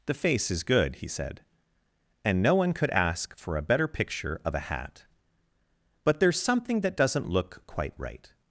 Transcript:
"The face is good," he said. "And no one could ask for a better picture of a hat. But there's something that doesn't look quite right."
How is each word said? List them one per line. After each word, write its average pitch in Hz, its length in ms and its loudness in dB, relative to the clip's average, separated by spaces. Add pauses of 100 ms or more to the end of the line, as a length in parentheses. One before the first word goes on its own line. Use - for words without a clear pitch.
"The 147 80 -2
face 143 380 0
is 85 120 -2
good," 90 340 2
he - 100 -10
said. - 340 -8 (800)
"And 95 180 2
no 135 140 6
one 180 180 2
could - 180 -2
ask 87 460 0
for 80 200 -6
a 76 40 -2
better 131 260 0
picture - 560 -6
of 82 120 -2
a 73 40 -2
hat. - 460 -10 (1000)
But 151 160 2
there's 180 220 4
something 240 400 0
that 180 160 -4
doesn't 135 320 2
look 90 380 0
quite - 300 -6
right." 60 340 -12 (180)